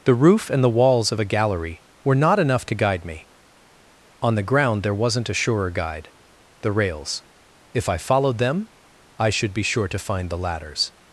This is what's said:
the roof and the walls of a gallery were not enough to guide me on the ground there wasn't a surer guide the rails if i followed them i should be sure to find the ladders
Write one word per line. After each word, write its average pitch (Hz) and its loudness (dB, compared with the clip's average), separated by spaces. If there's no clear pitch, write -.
the 131 4
roof 170 4
and 135 2
the 127 6
walls 120 4
of 110 -2
a 110 0
gallery 95 -2
were 135 4
not 160 4
enough 135 0
to 120 -2
guide 101 0
me 80 -14
on 117 2
the 104 0
ground 117 2
there 104 0
wasn't 113 -2
a 104 -4
surer 101 -2
guide 80 -8
the 113 -2
rails 90 -4
if 120 -2
i 90 -2
followed 131 0
them 151 -2
i 110 2
should 104 -2
be 107 -4
sure 101 -2
to 101 -6
find 92 -6
the 85 -4
ladders 82 -6